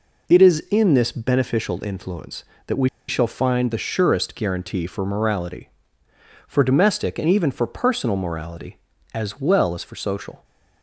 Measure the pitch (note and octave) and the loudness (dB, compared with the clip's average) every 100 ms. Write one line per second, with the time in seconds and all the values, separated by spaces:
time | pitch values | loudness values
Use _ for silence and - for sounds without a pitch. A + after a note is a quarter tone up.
0 | _ _ _ F3+ F#3 D#3+ - G#3+ G#3 C3+ | _ _ _ 8 8 6 -2 2 4 4
1 | A#2 A#2+ A2+ B2+ B2 A2+ - F2+ G2+ F#2+ | 2 -2 0 0 0 -2 -2 -6 -6 -6
2 | - F2 - - _ _ - B2 C3 _ | -8 -8 -10 -16 _ _ -6 -2 -2 _
3 | - - A#2 - B2+ B2 B2 A2+ - - | -8 -2 -2 0 0 0 0 -2 -4 0
4 | F3+ F#2+ - - G#2 F#2 - F#2+ E2+ - | 2 2 -2 -4 -4 -2 -4 -4 -4 -4
5 | G2 G2+ A2 G2+ F2 - - _ _ _ | -4 0 0 -2 -4 -10 -16 _ _ _
6 | _ _ _ - _ - B2+ C#3 G3+ - | _ _ _ -20 _ 0 2 4 2 0
7 | F#2+ - D3 G3+ D#3+ - A#2 - B3 - | -4 -2 0 2 0 -2 -4 0 -2 0
8 | B2 G2 F2+ D#2+ D#2+ E2+ F#2 - _ _ | -2 -2 -2 -4 -8 -10 -14 -16 _ _
9 | _ A2+ G#2 - C#3+ F#3+ F#2+ F2 - A2+ | _ -8 -8 -4 0 2 2 -2 -10 -8
10 | G#2 G2 - - _ _ _ _ | -6 -6 -8 -16 _ _ _ _